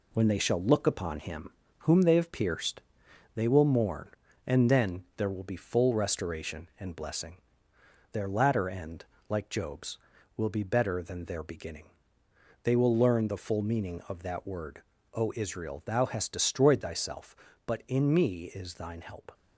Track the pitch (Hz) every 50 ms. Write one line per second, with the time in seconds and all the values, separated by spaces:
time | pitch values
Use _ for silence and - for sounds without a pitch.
0 | _ _ - 113 113 107 104 95 - - 110 87 92 110 143 147 - 160 147 -
1 | 92 85 76 78 - - 85 73 - - _ _ _ _ _ _ - - 165 185
2 | 185 170 165 170 165 - - - 110 90 82 - - - - - _ _ _ _
3 | _ - - - _ _ _ 110 110 117 131 147 147 147 135 123 110 98 78 73
4 | - - - _ _ _ _ _ _ - 127 127 123 120 135 131 113 95 87 90
5 | - _ _ - 104 98 98 90 92 90 95 85 - - - 120 123 127 117 107
6 | 104 98 - - 98 85 82 78 78 - 80 78 78 - _ - 98 92 82 -
7 | 76 73 - - 78 78 85 - _ _ _ _ _ _ _ _ _ - _ _
8 | _ _ - 110 101 98 95 107 127 143 139 113 92 92 95 92 82 78 - -
9 | - _ _ _ _ _ 107 107 98 _ - 110 90 76 73 80 - - - _
10 | _ _ _ - _ _ _ - 110 107 98 107 101 92 - 120 117 101 90 90
11 | 85 - 95 90 87 85 90 80 80 80 82 82 - 82 78 78 - - _ _
12 | _ _ _ _ _ _ _ _ _ _ - _ _ 120 120 120 123 123 117 113
13 | 123 123 120 113 110 104 104 95 - - 110 107 101 107 117 113 101 90 87 87
14 | - - 98 85 87 90 90 - - 98 95 87 80 73 69 - _ _ _ _
15 | _ _ - 113 113 107 - 117 107 92 - 92 85 78 69 71 _ - 110 120
16 | 131 - - 110 - - - - - - - - 135 147 135 107 - 98 - -
17 | - - - - - - - _ - - _ _ _ - 113 - - - 127 135
18 | 143 143 151 175 175 113 90 85 85 - - 95 95 85 - - 82 82 85 85
19 | - - 98 - _ - - _ _ _ _